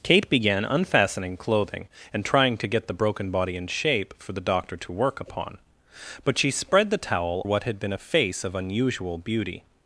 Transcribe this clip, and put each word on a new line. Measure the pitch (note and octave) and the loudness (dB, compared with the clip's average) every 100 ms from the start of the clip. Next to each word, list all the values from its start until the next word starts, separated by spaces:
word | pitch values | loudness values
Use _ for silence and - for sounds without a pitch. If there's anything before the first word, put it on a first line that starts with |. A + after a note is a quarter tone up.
Kate | - F3+ - | 6 4 6
began | C3+ G#2 G2 | 2 4 2
unfastening | G#2+ C#3+ F#3 C3 G2 - F#2 F2+ | 2 0 4 4 4 0 -6 -6
clothing | - G#2+ G2+ F2+ - - - | 0 0 0 -6 -12 -20 -8
and | G#2+ | -6
trying | G2+ C#3 C3 A2+ | 2 4 4 0
to | G#2+ | -2
get | F#2+ - | -2 -2
the | |
broken | F#2+ G#2+ G2+ F#2+ | 0 0 0 -2
body | F#2 F#2 | 0 0
in | F2+ F2+ | -4 -4
shape | - D#3 A#2+ F#2+ - | -2 0 0 -2 -12
for | - | -8
the | F#2+ | -4
doctor | F#2 F#2 - | 0 0 -2
to | F2 - | -10 -8
work | F2 C3 - | -2 -2 -2
upon; | - - - - _ _ _ - - - | -10 -8 -8 -12 _ _ _ -18 -16 -2
but | - - | -2 2
she | C#3 | 0
spread | - - F#3+ G#3+ | 0 4 4 4
the | G3+ | -2
towel | - F#2 F2 F2 | 0 -2 0 -2
what | G2+ G2+ | 0 0
had | - G2 | 0 -4
been | G2+ | -4
a | G2 | -6
face | - E3+ G#2 - | 0 2 2 -2
of | F#2+ | -4
unusual | F#2 F#2 G#2+ C3 - F2+ E2+ | -4 -2 0 0 0 -6 -6
beauty. | F2 A2+ F#2+ F2 _ _ | -2 -2 -2 -8 _ _